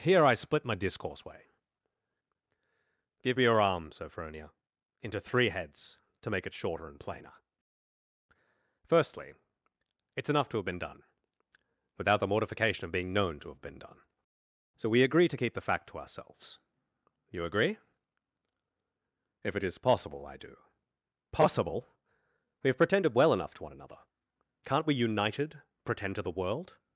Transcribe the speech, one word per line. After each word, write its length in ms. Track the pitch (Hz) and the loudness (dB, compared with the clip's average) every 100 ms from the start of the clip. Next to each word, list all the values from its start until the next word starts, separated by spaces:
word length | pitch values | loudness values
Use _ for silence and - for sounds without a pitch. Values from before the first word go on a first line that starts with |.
Here 240 | 160 185 | 4 6
I 80 | 143 | 6
split 320 | 117 - 151 | 4 0 -2
my 80 | 123 | 0
discourse 500 | 101 92 - 87 69 | -2 -2 -4 -10 -12
way 200 | - 71 _ _ _ _ _ _ _ _ _ _ _ _ _ _ _ _ _ _ | -18 -20 _ _ _ _ _ _ _ _ _ _ _ _ _ _ _ _ _ _
(give 160 | 123 127 | -2 4
me 80 | |
your 160 | 120 113 | 4 6
arm, 320 | 101 90 80 | 4 2 -6
Sophronia), 600 | - 80 - 80 78 78 _ _ _ _ _ | -12 -12 -10 -12 -12 -16 _ _ _ _ _
into 180 | 113 101 | -8 -8
three 300 | - 123 117 | 0 2 2
heads, 480 | 90 80 - - - _ _ | 0 -8 -12 -16 -18 _ _
to 80 | 117 | -4
make 160 | 95 90 | -4 -4
it 80 | |
shorter 340 | - 101 80 80 | -6 -6 -6 -10
and 100 | 71 | -14
plainer. 360 | - 80 76 - _ _ _ _ _ _ _ _ _ _ _ _ _ _ _ | -12 -12 -16 -20 _ _ _ _ _ _ _ _ _ _ _ _ _ _ _
Firstly, 460 | 165 143 - 69 - _ _ _ _ _ _ _ - | 2 2 -6 -16 -20 _ _ _ _ _ _ _ -8
it's 140 | - | 0
enough 180 | 147 127 | 0 0
to 80 | 113 | -4
have 60 | |
been 140 | 92 87 | -4 -8
done, 260 | 90 - _ _ _ _ _ _ _ _ _ - | -10 -12 _ _ _ _ _ _ _ _ _ -4
without 240 | 98 104 | 2 2
the 60 | 98 | 4
mortification 580 | 107 107 - 113 95 92 | 0 0 0 0 0 -4
of 60 | |
being 200 | 90 92 | -4 0
known 280 | 98 92 73 | 0 0 -2
to 100 | - | -12
have 100 | 71 | -14
been 180 | - 80 | -16 -16
done. 200 | - - _ _ _ _ _ _ _ | -20 -20 _ _ _ _ _ _ _
So 140 | _ 113 | _ 2
we 160 | 117 | 4
agree 240 | 131 156 175 | 4 4 2
to 80 | 135 | 0
keep 180 | 117 | -4
the 60 | - | -4
fact 300 | - 90 - | -4 -4 -4
to 80 | 82 | -14
ourselves. 640 | 73 - - _ - - _ _ _ _ _ _ _ | -12 -14 -16 _ -18 -18 _ _ _ _ _ _ _
You 140 | 92 | -6
agree?' 340 | 85 98 151 214 _ _ _ _ _ _ _ _ _ _ _ _ _ _ _ _ | -2 0 0 -2 _ _ _ _ _ _ _ _ _ _ _ _ _ _ _ _
'If 100 | 98 | -6
it 100 | 95 | -2
is 140 | 92 - | -4 -2
possible, 480 | 127 110 - 73 69 | 2 2 0 -12 -14
I 120 | 69 | -16
do.' 220 | - - _ _ _ _ _ _ _ | -20 -20 _ _ _ _ _ _ _
'Possible! 540 | - - - 82 90 - _ _ _ _ _ _ _ | 2 4 4 -2 -4 -8 _ _ _ _ _ _ _
We 80 | 135 | -2
have 80 | 127 | 2
pretended 360 | 165 196 160 | 4 4 2
well 200 | 113 156 | 4 4
enough 200 | 104 73 - | 4 -2 -10
to 80 | |
one 120 | 78 | -14
another. 240 | - - - _ _ _ _ _ _ | -14 -20 -20 _ _ _ _ _ _
Can't 220 | - 139 | -2 0
we, 80 | 160 | 0
united, 680 | 139 117 107 104 117 156 147 _ _ | 2 2 2 0 -2 -6 -8 _ _
pretend 320 | - 117 98 98 | -6 -4 -4 -4
to 40 | |
the 80 | 98 | -4
world? 480 | 87 90 127 180 _ _ | -4 -4 -4 -8 _ _